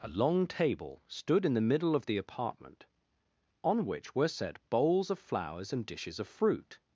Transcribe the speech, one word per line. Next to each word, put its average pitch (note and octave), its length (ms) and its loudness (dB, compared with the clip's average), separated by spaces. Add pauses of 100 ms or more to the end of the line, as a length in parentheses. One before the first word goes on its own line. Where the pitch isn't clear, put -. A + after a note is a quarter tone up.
A B2 40 -12
long D3+ 400 2
table E2+ 600 -2
stood - 380 0
in C#3+ 80 2
the A2 160 4
middle D#3 260 2
of C#3 120 0
the G#2 100 0
apartment, - 680 -8 (760)
on G3+ 220 2
which E2 300 -6
were C#3+ 120 2
set F#2 300 -6 (140)
bowls E3 400 2
of - 80 -2
flowers F2 520 -4
and A#2+ 140 -2
dishes - 340 -10
of G#2 80 -4
fruit. - 520 -2 (160)